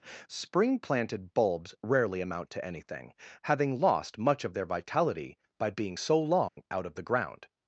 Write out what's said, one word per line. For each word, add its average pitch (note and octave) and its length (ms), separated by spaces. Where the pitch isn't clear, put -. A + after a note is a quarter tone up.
Spring A#3+ 520
planted A2 560
bulbs F2 480
rarely G#2+ 380
amount F2 280
to - 160
anything, D2 480
having C#3 360
lost B2+ 380
much C3+ 260
of F2 120
their F#2+ 100
vitality F2 720
by A2 100
being G2 260
so - 240
long D#3 540
out F#2 140
of E2+ 100
the F#2 80
ground. F2+ 460